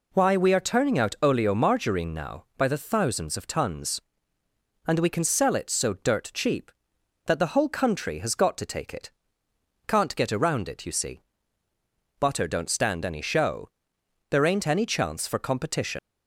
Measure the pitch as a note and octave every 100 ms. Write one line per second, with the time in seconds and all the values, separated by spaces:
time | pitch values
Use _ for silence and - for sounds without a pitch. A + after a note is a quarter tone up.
0 | _ - F#3 F#3+ F#3 F#3 - A#3+ C#4+ F#3
1 | G#2+ - D3 B2+ G#2 G2+ E3 B3 - F#2
2 | E2 D#2+ C#2 - _ - C3+ D3 - A3
3 | E3+ G2+ D#2 - - - B2 D2 D2 -
4 | _ _ _ _ _ _ _ _ - E3
5 | E3 E3+ E3 - C4+ C#3 - - A#2+ F#2+
6 | - G#2+ - - - B2 - _ _ _
7 | _ _ - D#3 E3+ C#4 D4+ - B3+ G3+
8 | - D#2 A2+ - G2+ - G#2 - - -
9 | - _ _ _ _ _ _ _ - G#3+
10 | F3+ - B2 G#2+ E3 C#3 E2 - F2 -
11 | C#2 B1+ _ _ _ _ _ _ _ _
12 | _ _ C#3 - F2 F2 E2+ - A#2 F2
13 | F#2 D#2 - D#3+ B2+ A#1 - _ _ _
14 | _ _ _ C#3+ D#3 G3+ E3 E3 A3 -
15 | F2 D#2 - A2+ - C3 D#3 - A#2+ -
16 | _ _